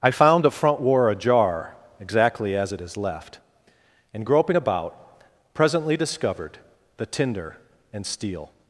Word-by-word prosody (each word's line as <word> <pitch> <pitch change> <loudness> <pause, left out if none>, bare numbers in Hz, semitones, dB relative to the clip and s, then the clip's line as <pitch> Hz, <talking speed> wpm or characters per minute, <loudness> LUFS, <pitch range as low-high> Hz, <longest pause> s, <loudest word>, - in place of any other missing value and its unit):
I 130 - +6
found 155 +5 +5
the 145 - +6
front 150 -2 +1
war 130 -1 +4
ajar, 105 -6 +1 0.2
exactly 110 0 0
as 100 0 -2
it 100 -3 -8
is 85 +1 -13
left, 100 -3 -8 0.7
and, 110 +1 -9
groping 155 - +3
about, 175 - -3 0.3
presently 155 0 +2
discovered 155 -1 -5 0.4
the - - -6
tinder 105 - -5 0.3
and 100 -2 -10
steel. 100 -2 -8
120 Hz, 140 wpm, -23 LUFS, 100-150 Hz, 0.7 s, I